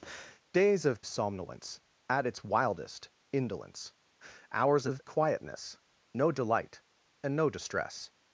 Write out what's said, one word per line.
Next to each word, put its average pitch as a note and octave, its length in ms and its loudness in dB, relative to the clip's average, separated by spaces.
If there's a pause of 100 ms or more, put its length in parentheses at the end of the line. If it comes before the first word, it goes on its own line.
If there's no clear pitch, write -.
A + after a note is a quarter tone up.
(500)
Days F#3+ 340 6
of C3 200 2
somnolence, G2+ 760 -6 (280)
At C3 180 2
its - 180 -4
wildest, G#2 680 0 (220)
indolence. G2 600 -4 (600)
Hours C3+ 340 4
of C3+ 160 -4
quietness, - 760 -2 (360)
No D3 180 4
delight, B2+ 500 0 (400)
and C#3 140 -2
no D#3 140 4
distress. - 640 -6 (220)